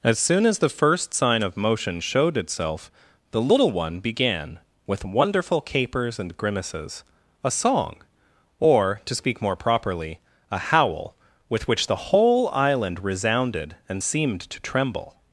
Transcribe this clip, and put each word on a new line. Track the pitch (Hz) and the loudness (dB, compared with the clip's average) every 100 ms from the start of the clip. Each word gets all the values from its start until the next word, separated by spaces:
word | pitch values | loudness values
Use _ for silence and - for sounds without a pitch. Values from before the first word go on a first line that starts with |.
As | 120 113 | 2 2
soon | - 180 226 | 2 4 4
as | 208 | 2
the | 151 | -2
first | - 151 170 - | 2 2 2 -2
sign | - 127 113 | 0 2 2
of | 101 | 0
motion | 101 107 110 - 85 | 0 0 0 -2 -6
showed | - 131 160 | -2 2 2
itself | 131 87 - 82 80 - _ _ _ _ | 0 -4 -4 -4 -4 -12 _ _ _ _
the | 117 | -2
little | 127 262 233 | 4 4 4
one | 92 80 87 | 0 -2 -4
began, | 110 113 127 87 73 82 _ _ - | -6 0 0 -2 -8 -14 _ _ -6
with | 98 | -4
wonderful | 92 101 143 196 - 160 | -2 0 2 0 0 -2
capers | - 139 123 131 120 113 | 0 -2 -2 -2 -4 -6
and | 90 | -8
grimaces, | 82 107 101 - 80 78 - _ _ _ _ | -4 -4 -4 -6 -10 -10 -14 _ _ _ _
a | 131 | -4
song, | - 240 247 95 - _ _ _ _ _ _ | 0 2 2 -2 -10 _ _ _ _ _ _
or, | 160 123 95 101 | 4 4 2 -4
to | - | -8
speak | 120 135 117 | -4 -4 -2
more | 104 | -4
properly, | 92 117 117 104 90 80 80 _ _ _ | -2 0 0 0 -6 -6 -12 _ _ _
a | 95 | -8
howl, | - 160 - 78 - _ _ _ _ | 2 4 4 -2 -10 _ _ _ _
with | 110 - | -4 0
which | 113 | 0
the | - 98 - | 0 -4 2
whole | 196 233 240 240 | 4 6 4 2
island | 135 139 135 98 85 | 2 2 2 -2 -2
resounded | 98 95 113 117 127 98 76 - _ | -4 0 2 2 0 -4 -8 -14 _
and | 95 | -6
seemed | - 151 147 92 | -2 0 0 -2
to | - - | -8 -12
tremble. | - 135 135 - - _ _ | -4 -2 0 -4 -10 _ _